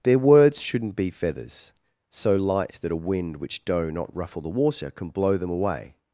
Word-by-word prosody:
Their 125 +1 +6
words 145 +2 +8
shouldn't 110 -5 -2
be 95 -3 -2
feathers, - - -7 0.3
so 100 - +1
light 95 0 -1
that 85 - -5
a - - -1
wind 85 -1 -4
which 75 - -7
doe 85 -3 -1
not 85 +1 -7
ruffle 90 -1 -8
the 80 - -10
water 145 - -1
can 90 -3 -11
blow 95 +1 +1
them 90 -1 -5
away. 90 -3 -4
95 Hz, 195 wpm, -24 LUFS, 85-110 Hz, 0.3 s, words